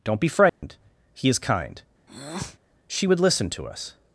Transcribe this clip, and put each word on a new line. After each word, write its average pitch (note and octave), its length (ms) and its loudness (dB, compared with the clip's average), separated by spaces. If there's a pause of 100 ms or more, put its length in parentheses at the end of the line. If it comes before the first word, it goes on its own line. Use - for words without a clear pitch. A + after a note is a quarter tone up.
Don't A2 160 0
be E3+ 80 0
frightened, - 480 2 (380)
he - 160 0
is B2+ 100 2
kind; F2+ 420 -4 (1080)
she - 180 -4
would F#3 160 4
listen E3+ 300 2
to C#2 160 -8
us." - 300 -12 (180)